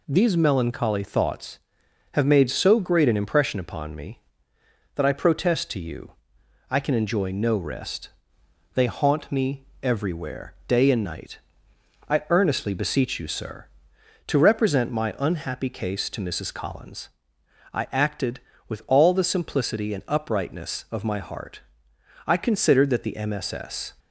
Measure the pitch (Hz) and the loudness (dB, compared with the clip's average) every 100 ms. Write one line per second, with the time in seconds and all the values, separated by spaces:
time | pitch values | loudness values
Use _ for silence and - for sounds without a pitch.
0 | - 143 233 175 160 135 120 - 117 104 | 2 2 4 4 4 4 2 0 0 0
1 | 101 - 80 - - - _ _ _ _ | 0 0 0 -2 -12 -18 _ _ _ _
2 | _ - 139 147 127 - 190 226 180 170 | _ 0 4 6 4 2 4 4 4 2
3 | 139 107 101 147 139 98 85 82 78 76 | 4 2 2 0 0 -4 -6 -8 -8 -8
4 | 76 113 _ _ _ _ _ _ _ - | -12 -14 _ _ _ _ _ _ _ -2
5 | 135 139 175 160 180 165 - 95 82 67 | 0 2 2 2 0 -2 -4 -8 -8 -10
6 | - _ _ _ _ _ _ 135 147 120 | -12 _ _ _ _ _ _ -2 0 0
7 | 107 113 95 95 117 107 80 60 - - | 0 -2 -2 -2 0 0 -4 -8 -10 -12
8 | - _ _ _ _ _ _ - 123 - | -16 _ _ _ _ _ _ 0 0 2
9 | 143 151 - 135 135 139 - - 131 113 | 2 2 -2 -2 0 -4 -12 -6 -2 0
10 | 101 85 78 60 50 - - 120 139 123 | -2 -4 -6 -8 -12 -18 0 4 4 4
11 | 95 78 - - _ _ _ _ _ _ | 0 -6 -12 -18 _ _ _ _ _ _
12 | - 151 - 175 190 127 107 92 101 - | -2 -2 2 2 4 0 -2 -4 -2 0
13 | 127 - 78 - - - - - _ _ | 0 -4 -8 -8 -8 -12 -18 -20 _ _
14 | _ _ - 143 170 226 214 143 120 110 | _ _ 0 4 6 6 2 2 0 -2
15 | 110 - 143 165 135 131 131 - 92 98 | -2 -2 -2 -2 -4 -4 -6 -4 -4 -4
16 | - - 90 - 95 - 90 87 - - | -6 -6 -6 -4 -8 -8 -8 -10 -12 -14
17 | - _ _ _ _ _ - - 113 131 | -16 _ _ _ _ _ -10 -8 -4 0
18 | 147 - 120 131 _ _ _ 113 - 131 | -2 0 -4 -4 _ _ _ -8 2 6
19 | 165 185 175 180 175 143 - 107 104 98 | 6 4 0 -2 -2 -2 -2 -4 -4 -6
20 | - 151 - 107 98 90 82 - - 110 | -4 -4 0 -2 -2 -8 -10 -10 -8 -4
21 | 107 104 - - - - _ _ _ _ | -2 -4 -6 -10 -12 -16 _ _ _ _
22 | _ - - 180 - 214 - 131 143 123 | _ -14 -4 -2 0 0 4 4 4 0
23 | 113 - 107 101 - - - - - - | -2 -6 -4 -4 -6 -10 -10 -12 -12 -16
24 | _ | _